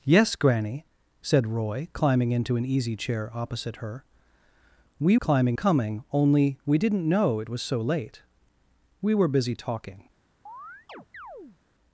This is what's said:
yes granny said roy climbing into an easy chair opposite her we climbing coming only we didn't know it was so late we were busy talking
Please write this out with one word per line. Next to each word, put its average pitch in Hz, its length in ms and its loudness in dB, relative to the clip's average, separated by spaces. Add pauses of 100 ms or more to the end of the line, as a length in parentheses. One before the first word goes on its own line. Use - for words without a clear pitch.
yes 196 320 4
granny 120 500 0 (360)
said 135 240 2
roy 110 480 -4
climbing 127 380 2
into 120 240 0
an 117 100 -2
easy 127 300 -2
chair 110 420 -6
opposite 117 380 -8
her 113 280 -12 (960)
we 180 200 4
climbing 127 380 2
coming 120 600 0
only 143 540 2
we 147 120 2
didn't 196 300 0
know 160 320 2
it 110 80 -8
was 117 140 -6
so 123 180 -4
late 127 400 -4 (800)
we 214 140 0
were 196 140 4
busy 123 280 0
talking 98 480 -10 (1900)